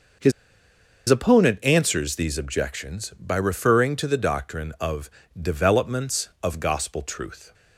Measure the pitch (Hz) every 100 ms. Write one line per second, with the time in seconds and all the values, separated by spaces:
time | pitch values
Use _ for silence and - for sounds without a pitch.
0 | _ _ 139 - _ _ _ _ _ _
1 | - 127 202 240 160 98 135 165 147 82
2 | 71 - 80 73 69 80 69 - 67 92
3 | - - - 95 95 92 - 117 127 143
4 | 147 139 92 73 - 80 78 - 80 76
5 | 71 - _ - 85 76 90 110 120 127
6 | 131 - - _ 90 85 80 76 - 76
7 | - - 55 - - _ _